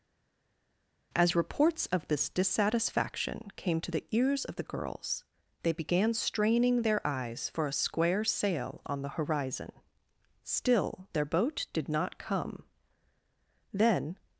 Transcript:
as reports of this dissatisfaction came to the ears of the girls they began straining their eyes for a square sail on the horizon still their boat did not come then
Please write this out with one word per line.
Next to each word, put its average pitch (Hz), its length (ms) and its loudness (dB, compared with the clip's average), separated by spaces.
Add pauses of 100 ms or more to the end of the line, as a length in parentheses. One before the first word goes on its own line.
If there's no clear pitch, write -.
(1120)
as 170 220 4
reports - 500 2
of - 220 -2
this - 220 0
dissatisfaction - 1300 -2
came 165 260 0
to - 80 -6
the - 220 -2
ears 262 340 2
of 170 100 -8
the - 60 -6
girls - 640 -6 (380)
they 165 100 2
began 180 420 2
straining 240 680 2
their 214 240 0
eyes 127 440 -4
for 156 160 0
a 139 60 -2
square 175 520 0
sail 160 640 -2
on 139 160 -2
the 139 80 -4
horizon 143 640 -2 (720)
still 190 680 0
their 151 120 0
boat 202 480 0
did 156 160 -2
not 156 300 -2
come - 460 -4 (1080)
then 190 460 2 (200)